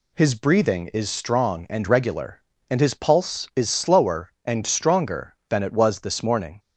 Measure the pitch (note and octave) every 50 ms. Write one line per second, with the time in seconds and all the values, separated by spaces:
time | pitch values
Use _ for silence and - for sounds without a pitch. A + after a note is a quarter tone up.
0 | _ _ _ - D#3+ C#3+ B2 A2 - C#3+ E3+ G#3 G3+ A#2 F#2+ F2 E2+ - - G#2+
1 | G#2+ G2+ - - - - A#2 B2 B2+ G#2+ F2+ E2 F2 - G#2 A2 G#2 F2+ A#2+ C3
2 | B2 A2+ - F2+ C2 - - _ _ _ _ _ _ _ C3 B2 D3 C3+ - _
3 | - - D3+ F3 F#3 - - - - - _ C3+ A#2 A2 - - - - F3 F#3+
4 | C3+ F#2+ E2 D#2+ F2 _ _ _ _ A#2+ A#2 A2+ G#2 - - - - D#3 F3 F#3+
5 | D#3+ G2 F2+ C2+ - - _ _ _ _ A2+ G2+ G2 G2 - A2 A2 A2 G2+ -
6 | - G2+ - - - A2+ A#2+ A2 F2+ D2+ F2 G#2 _ _ _